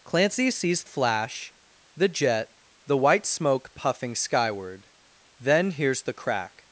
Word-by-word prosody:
Clancy 205 +9 +2
sees 175 -7 0
flash, 115 -5 -2 0.4
the 190 +5 +3
jet, 115 - 0 0.3
the 140 - +2
white 145 +9 +4
smoke 135 -5 0
puffing 125 -2 -3
skyward; 100 -4 -2 0.5
then 155 +9 +3
hears 140 -7 -1
the - - -6
crack. - - -6
140 Hz, 125 wpm, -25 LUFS, 115-175 Hz, 0.5 s, white